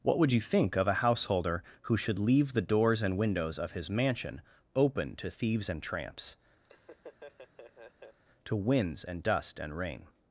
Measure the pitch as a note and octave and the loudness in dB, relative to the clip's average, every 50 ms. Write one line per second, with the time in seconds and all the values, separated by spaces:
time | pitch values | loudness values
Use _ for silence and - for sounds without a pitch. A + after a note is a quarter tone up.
0 | - C3+ C3+ E3+ E3 C3+ B2 A2+ - - - G3+ C#3 F#2 - F#2+ F#2+ G2+ F#2+ F#2+ | 4 2 4 6 4 6 4 2 2 2 2 2 2 4 2 2 2 2 2 2
1 | A#2+ A#2+ A#2 - - - G2+ F2+ E2+ F2 E2+ E2+ - - - _ - - A#2 G#2+ | 2 2 2 2 0 0 0 0 2 0 -2 -2 -4 -10 -20 _ 0 0 0 2
2 | - - G#2 F#2+ G2+ A#2 B2+ C#3+ D3 C#3 B2 A2+ F#2 - G#2+ G#2+ A2 A#2 A2+ A2 | 2 -2 -2 0 2 4 4 4 4 2 0 -2 0 2 2 4 4 4 4 2
3 | A2 F#2+ F#2 F#2+ A2 A2 F#2+ F2 E2 D#2+ D#2 C2+ E2+ E2 - F#2 D#2+ - G2 A2+ | 0 0 0 0 0 0 0 0 -2 -2 -4 -4 -6 -6 -6 -6 -4 -2 -2 0
4 | C3 C3+ A#2+ - - - - C#2+ - _ _ _ _ _ _ C3 C#3+ C#3 C#3 G2 | 0 0 -2 -2 -6 -8 -10 -10 -16 _ _ _ _ _ _ 2 2 2 2 -2
5 | D2+ C2 - - - F2+ - - A#2+ A2 A2+ A2 G2+ - E2+ D#2 - - - E2+ | -4 -4 -6 -8 -10 -10 -6 -2 -2 0 0 0 -2 -4 -4 -6 -6 -6 -6 -6
6 | C2+ - - - - - - _ _ _ _ _ _ _ - _ _ - D#3 _ | -8 -8 -10 -8 -8 -8 -8 _ _ _ _ _ _ _ -20 _ _ -20 -20 _
7 | _ D#3+ - _ D3+ C#3+ _ - B2+ _ _ - A#2+ A2+ _ B2 A2+ B2 _ _ | _ -20 -18 _ -20 -20 _ -20 -20 _ _ -20 -20 -20 _ -20 -20 -20 _ _
8 | - A2 _ _ _ _ _ _ _ - A#2+ G#2 F#2+ A#2 C#3 C3 G#2 E2+ C#2+ - | -20 -20 _ _ _ _ _ _ _ -6 -4 -2 0 2 2 2 2 -2 -4 -6
9 | - - F2+ F2 E2 G#2+ G#2 D#2 - - - - D2+ D2+ D2 E2 F#2 E2+ C2+ A1 | -8 -8 -8 -4 0 0 0 0 0 -6 -8 -8 -10 -8 -6 -6 -6 -6 -8 -12
10 | - - _ _ _ _ | -16 -20 _ _ _ _